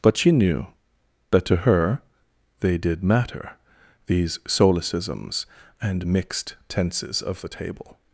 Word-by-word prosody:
But 110 - +6
she 175 - +6
knew 90 - +3 0.6
that 95 -1 +5
to 90 - +4
her 85 -1 +3 0.6
they 90 -2 +1
did 85 +1 -2
matter, 115 +6 0 0.5
these 90 -2 0
solecisms 85 -2 +1 0.4
and 90 -4 -3
mixed 90 +1 -2
tenses 90 -3 -2
of - - -7
the - - -9
table. - - -11
90 Hz, 125 wpm, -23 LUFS, 85-95 Hz, 0.6 s, But